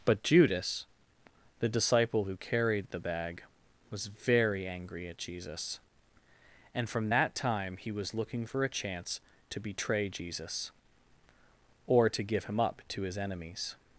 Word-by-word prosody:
But - - +4
Judas, - - +6 0.7
the 115 - +2
disciple 115 -1 +4
who 95 -1 -5
carried 110 0 +1
the 90 - -5
bag, 85 0 -5 0.5
was 105 0 -6
very 110 -6 +4
angry 90 -1 -8
at 85 - -12
Jesus; 90 0 -6 0.9
and 120 -2 -1
from 110 -1 -1
that 120 +3 +4
time 100 -7 -1
he 110 - -7
was 105 -1 -4
looking 115 +1 -3
for 135 +4 -1
a - - +2
chance 95 -8 -4 0.3
to - - -5
betray 105 0 -1
Jesus, 85 -2 -5 1.1
or 120 -3 +7
to 110 - -2
give 105 0 -1
him 105 +2 -4
up 115 - +1
to 100 - -5
his 95 0 -4
enemies. 90 -4 -5
105 Hz, 145 wpm, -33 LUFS, 90-115 Hz, 1.1 s, or